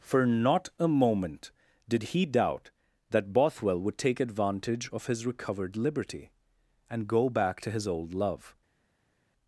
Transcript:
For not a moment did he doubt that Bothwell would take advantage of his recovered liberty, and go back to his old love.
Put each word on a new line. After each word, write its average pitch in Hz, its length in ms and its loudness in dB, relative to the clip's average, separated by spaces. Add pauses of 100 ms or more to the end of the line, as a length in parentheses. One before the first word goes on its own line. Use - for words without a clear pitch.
For 131 240 4
not 123 420 4 (100)
a 170 120 2
moment 110 600 0 (360)
did 113 240 0
he 180 140 2
doubt 110 460 0 (400)
that 101 200 0
Bothwell 107 480 2
would 101 200 -4
take 127 220 0
advantage 107 680 -2
of - 180 -8
his 117 180 -4
recovered 101 500 -6
liberty, 113 540 -4 (600)
and 113 180 -6
go 117 200 2
back 104 340 0
to 107 100 -6
his 104 140 -4
old 85 280 -4
love. 92 420 -4 (920)